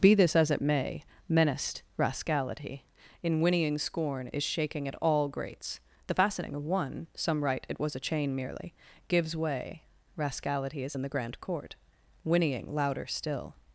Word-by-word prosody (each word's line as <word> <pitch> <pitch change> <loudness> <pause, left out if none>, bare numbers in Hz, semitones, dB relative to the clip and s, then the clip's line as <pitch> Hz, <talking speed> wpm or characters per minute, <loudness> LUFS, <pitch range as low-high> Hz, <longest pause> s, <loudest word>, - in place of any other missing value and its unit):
Be 195 +2 +11
this 180 -6 +6
as 160 -1 +7
it 150 - +2
may, 145 0 +1 0.2
menaced 160 -4 +3
Rascality, 140 -1 -1 0.4
in 165 -2 +2
whinnying 165 -3 +4
scorn, 145 -4 -2
is 145 - 0
shaking 150 -2 -1
at 135 - -5
all 150 -2 +4
Grates: 140 - -6 0.3
the - - -1
fastening 185 -6 +2
of 145 - -4
one 165 -2 -2
(some 155 -3 +1
write, 130 -2 0
it - - -5
was 150 -3 -1
a - - -4
chain 145 -2 0
merely) 135 +5 -6 0.4
gives 165 -2 +3
way; 155 0 -3 0.3
Rascality 140 -2 -2
is 140 - -6
in 135 - -3
the 140 - -3
Grand 120 -3 -4
Court, - - -5 0.5
whinnying 160 -6 +3
louder 140 -3 -1
still. - - -4
150 Hz, 160 wpm, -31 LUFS, 140-165 Hz, 0.5 s, Be